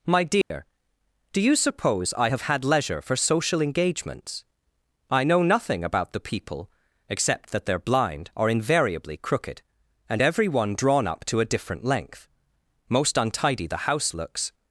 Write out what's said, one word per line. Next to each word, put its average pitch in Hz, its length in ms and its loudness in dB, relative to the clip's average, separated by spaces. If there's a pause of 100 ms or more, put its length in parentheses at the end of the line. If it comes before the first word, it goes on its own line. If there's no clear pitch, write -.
"My 180 180 4
dear, 151 420 -2 (640)
do - 80 0
you 247 160 4
suppose 117 600 0
I 120 120 2
have 123 160 0
had 139 200 -2
leisure 135 380 0
for 131 160 -4
social 160 440 0
engagements? - 840 -2 (680)
I 131 120 2
know 170 200 4
nothing 170 400 2
about 87 300 -2
the - 80 -4
people, - 500 -8 (380)
except - 420 -2
that 107 140 -2
their 92 140 0
blind 101 580 -2
are 110 120 2
invariably 113 680 0
crooked, - 440 -4 (480)
and 117 140 0
every 170 280 2
one 110 260 2
drawn 135 320 2
up 82 200 -4
to 113 140 0
a 110 40 2
different - 380 -4
length. - 460 -4 (600)
Most 135 280 2
untidy 113 500 0
the 85 220 -4
house 147 240 -2
looks! - 400 -8 (180)